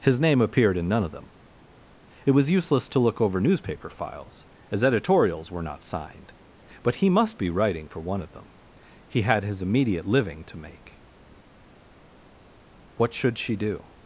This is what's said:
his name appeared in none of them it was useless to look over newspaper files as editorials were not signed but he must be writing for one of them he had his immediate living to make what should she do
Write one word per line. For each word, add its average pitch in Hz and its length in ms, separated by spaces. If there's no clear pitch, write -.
his 127 180
name 147 220
appeared 107 360
in 85 100
none 107 160
of 82 80
them 71 180
it 143 60
was 139 180
useless 165 400
to 139 100
look 117 220
over 95 180
newspaper 101 500
files 73 580
as 101 120
editorials 113 680
were 87 100
not 78 220
signed - 500
but - 140
he 190 140
must 214 280
be 87 140
writing 85 360
for - 120
one 90 220
of 76 100
them - 240
he 120 140
had 107 220
his 98 180
immediate 98 440
living 92 400
to - 120
make - 460
what 117 180
should 117 240
she - 180
do 101 360